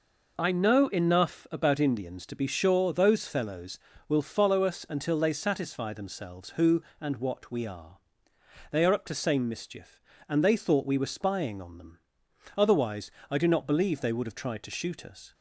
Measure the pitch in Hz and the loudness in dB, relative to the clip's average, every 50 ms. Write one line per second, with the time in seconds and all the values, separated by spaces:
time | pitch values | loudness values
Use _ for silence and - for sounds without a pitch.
0 | _ _ _ _ _ _ _ - 165 180 185 175 185 208 247 269 285 - 190 175 | _ _ _ _ _ _ _ -2 0 0 2 4 4 6 6 6 4 4 2 2
1 | 170 170 175 180 180 - - - - - - 139 160 147 143 143 147 139 123 107 | 4 4 6 4 4 2 0 -16 -12 -12 -6 0 2 2 4 4 2 2 2 0
2 | 92 85 90 92 - - - - 135 135 - - - 190 185 185 185 180 147 175 | -4 -10 -10 -12 -12 -12 -6 -6 -4 -4 -2 0 2 4 4 4 2 0 2 4
3 | 185 208 220 208 - - - 139 117 104 95 90 87 92 - - _ _ _ - | 4 4 4 2 -2 -4 -4 -4 -4 -4 -6 -10 -12 -14 -14 -16 _ _ _ -20
4 | _ _ 147 151 143 - - - 208 196 196 190 190 185 170 - - - 160 143 | _ _ 0 0 0 -2 0 2 2 4 4 2 2 0 -2 -6 -10 -8 -8 -6
5 | - - 165 151 156 160 151 - - 208 196 - 175 - - - 117 107 110 110 | -2 -2 0 0 0 -2 -2 -2 -4 -4 -4 -4 -6 -10 -8 -8 -8 -6 -6 -8
6 | 101 95 - - 104 90 90 90 - - - - 165 165 170 165 - - _ _ | -10 -12 -10 -12 -12 -12 -12 -14 -16 -12 -2 2 2 2 2 0 -2 -10 _ _
7 | 160 147 143 110 123 131 123 - - - 123 120 117 107 92 85 82 82 90 _ | -6 -6 -4 -4 -4 -6 -6 -6 -10 -8 -6 -6 -6 -6 -8 -12 -14 -20 -20 _
8 | _ _ _ _ _ _ _ _ _ _ - - - - - 151 170 180 202 - | _ _ _ _ _ _ _ _ _ _ -20 -20 -14 -4 0 2 2 2 2 0
9 | _ - 151 - - 170 147 135 123 117 113 - - - - 95 - _ _ _ | _ -8 -10 -4 -2 0 0 2 0 -2 -4 -6 -10 -14 -16 -18 -18 _ _ _
10 | _ _ - _ - - 151 147 156 196 233 208 - - 160 139 135 135 139 135 | _ _ -20 _ -10 -2 0 2 4 4 2 2 2 2 2 2 2 0 0 0
11 | 131 - - - - 190 196 190 160 117 104 98 90 87 85 87 85 82 82 _ | 0 -4 -6 -2 -2 -2 0 0 -4 -4 -6 -8 -10 -12 -14 -18 -18 -20 -20 _
12 | _ _ _ _ _ _ _ _ _ - - - 208 208 208 156 123 107 104 104 | _ _ _ _ _ _ _ _ _ -10 0 2 4 4 4 4 2 0 -4 -8
13 | - - _ - - _ 143 143 170 175 170 151 - 135 147 156 196 202 156 - | -10 -12 _ -20 -10 _ -2 0 2 2 2 2 2 0 0 2 2 0 -2 -2
14 | - 117 113 117 123 110 - - - 127 113 104 - - - - - 180 170 - | -2 -2 -2 -2 -4 -6 -8 -6 -6 -6 -6 -6 -10 -10 -10 -6 -6 -6 -6 -8
15 | - - 98 - - - _ _ | -12 -16 -16 -18 -20 -20 _ _